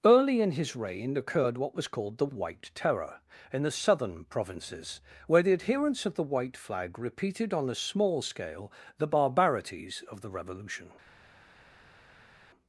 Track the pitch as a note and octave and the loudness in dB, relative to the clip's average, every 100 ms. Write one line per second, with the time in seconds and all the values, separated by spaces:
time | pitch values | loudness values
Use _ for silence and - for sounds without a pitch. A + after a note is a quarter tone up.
0 | G#3 B3 C#4 B3 G#3 C#3+ D3 B2 G#2 F#2 | 10 8 8 4 2 2 -2 -4 -6 -4
1 | A#2+ C#3 B2+ D#3+ B2 A#2+ C#3 - - B2 | -2 -4 0 2 2 0 -4 -4 -6 -4
2 | G#2 A2+ C#3+ A#2+ E2+ - - - E3 G#2+ | -6 -2 -2 0 -6 -8 -16 -2 0 0
3 | D2 - _ - - C3+ D3 - - E3+ | -4 -12 _ -20 -8 -4 -2 0 2 4
4 | A2+ E2+ E2 B2 G2 F2+ - E2+ - - | 2 -6 -6 -4 -4 -8 -10 -12 -12 -16
5 | - - - E3 F3+ F#3 - C4+ D4 B3+ | -18 -20 4 4 6 2 2 2 2 0
6 | G#3 - D3 C3+ B2+ - - F#2+ F2+ F2 | -4 -4 -2 -2 -2 -8 -8 -6 -6 -6
7 | A#2 - G3 F#3 A3+ F3 C3 A#2 - G3 | -8 -4 -4 -2 -2 0 -2 -4 -4 0
8 | G#3 D#3 - - E2+ D#2+ G#2 - - - | 2 0 -4 -8 -10 -10 -14 -16 -20 -6
9 | D3+ D3+ C#3 B2+ F3+ A#2 - E2+ G2+ - | 0 4 4 6 4 2 -4 -12 -12 -12
10 | - G2+ A2 F#2 E2 F#2 G#2 - E2+ - | -14 -14 -10 -8 -8 -10 -10 -12 -14 -20
11 | - - - - - - - - - - | -20 -20 -20 -20 -20 -20 -20 -20 -20 -20
12 | - - - - - _ | -20 -20 -20 -20 -20 _